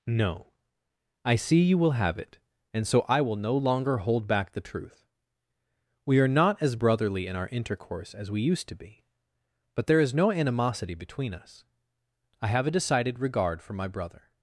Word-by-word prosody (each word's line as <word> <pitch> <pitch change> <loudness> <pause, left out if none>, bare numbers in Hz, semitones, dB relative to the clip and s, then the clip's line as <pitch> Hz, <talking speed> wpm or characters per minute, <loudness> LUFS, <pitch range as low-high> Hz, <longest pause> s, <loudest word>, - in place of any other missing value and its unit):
"No. 110 -7 -1 0.8
I 120 -1 +4
see 160 +8 +4
you 180 +1 +5
will 165 -2 +4
have 120 -7 0
it, - - -13 0.3
and 110 -1 -2
so 120 +2 +5
I 145 - +4
will 115 -7 -1
no 105 +5 -2
longer 130 0 +1
hold 115 0 -1
back 100 -4 0
the - - -8
truth. - - -12 1.0
We 135 -1 +5
are 135 - +6
not 165 +9 +4
as 145 -5 +1
brotherly 110 -5 +1
in 95 - -7
our 90 +1 -5
intercourse 120 -3 -8
as 105 0 -10
we 105 0 -2
used 170 +7 0
to - - -11
be; 110 +1 -21 0.7
but - - -3
there 160 0 +6
is 140 -5 +3
no 185 +9 +4
animosity 125 - -1
between 115 - -8
us. 90 +5 -17 0.8
I 115 - -2
have 125 +6 +1
a - - +1
decided 125 -9 +1
regard 90 -11 -1
for 105 - -14
my 95 -1 -5
brother." 95 -2 -11
120 Hz, 185 wpm, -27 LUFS, 105-140 Hz, 1.0 s, are